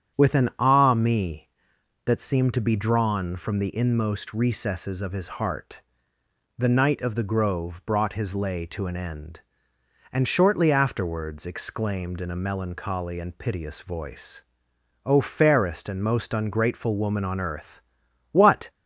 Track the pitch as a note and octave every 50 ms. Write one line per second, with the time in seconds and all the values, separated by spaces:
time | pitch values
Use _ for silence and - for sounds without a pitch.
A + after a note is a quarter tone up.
0 | _ _ _ - C#3+ C#3 - C#3 B2+ - - - A#2+ C3 C3+ C#3 C#3 C3 A#2+ A2+
1 | A2+ A#2 A#2 A2 F#2+ E2+ D#2 D2+ _ _ _ _ _ _ _ _ _ _ _ _
2 | _ - A#2+ - - - C#3+ C3 B2+ B2+ - B2 G#2+ A2 A2+ G2+ G#2+ A2 A#2 A#2
3 | A2+ A2 G#2 G2 F2+ F2 F2 F2 - - G#2 G2+ G2+ F#2+ - G#2+ B2 B2 A#2+ A#2
4 | A2 G#2+ G2+ - - - - A2 A#2+ B2 A2+ - - A2 F#2 F2+ - G2 F#2+ F2+
5 | G2+ F2+ F#2+ G2 F2 - - - A2+ F#2+ D#2+ B1 - _ - - _ _ _ _
6 | _ _ _ _ _ _ _ _ _ _ _ - A#2+ B2 B2 B2+ C3+ D3 D3 -
7 | - B2 G#2 A#2 A2 F#2+ A2 A2 A2 G#2 F#2 E2+ E2 F2 E2+ F2 _ - G#2+ G#2
8 | G#2+ G2+ - A2+ G#2+ F#2 F#2+ G2 G2+ G2 F#2 F2 E2+ E2 - - G2 F2+ F2 F2+
9 | F2+ E2+ D#2+ D2+ D2+ D#2 D#2+ - _ _ _ _ _ _ _ _ _ _ _ _
10 | _ - - C3 C3 - - - F3+ G3 G3+ - E3+ D#3 C#3+ C#3 C#3 C3 - -
11 | F#2+ E2+ E2 E2 D#2 D#2 D#2 D2+ - F2 - - - - - - A2 G#2 G2 F#2
12 | F2+ F2 F2+ F2 F2+ F2 F2 F2+ F#2 G2 G2 F#2+ F#2+ F2+ F2 - - G2+ F#2+ F#2
13 | F2 F2 F2 F2 E2+ F2 E2+ _ - B2+ F#2+ F2 D#2 D2 - - - - F2 E2
14 | D#2 C2+ A1+ - - - - - _ _ _ _ _ _ _ _ _ _ _ _
15 | _ - C#3 C#3+ - - - - D#3 D3+ D3 B2+ G2+ E2+ D#2+ - - - G2 F#2+
16 | G2+ A2 A#2+ A#2 - - A#2+ A2 A2 G#2+ G2 A2 A2+ A#2+ A2+ - - A#2+ G#2+ G2+
17 | G#2+ G#2 G#2 G#2 G2 F#2 F#2 F#2+ F#2 E2+ D2+ D2+ - - - - _ _ _ _
18 | _ _ _ _ _ _ - E3+ G3+ G#3 - - - - _ _ _